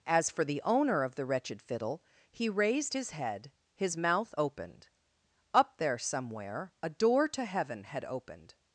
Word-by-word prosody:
As 165 0 +4
for 165 - +1
the 145 -2 -3
owner 240 - +4
of 130 0 -4
the 140 - -3
wretched 130 -5 -2
fiddle, 120 +6 -5 0.3
he 230 -1 -1
raised 225 +8 +2
his 265 -3 -2
head, 135 - -6 0.2
his 190 -4 -1
mouth 175 +6 +2
opened. 145 -2 -4 0.6
Up - - +6
there, - - +1
somewhere, 110 - -5
a 165 - -1
door 235 - +5
to 260 -3 -3
heaven 120 - -3
had - - -7
opened. 130 -1 -10
165 Hz, 165 wpm, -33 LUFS, -, 0.6 s, Up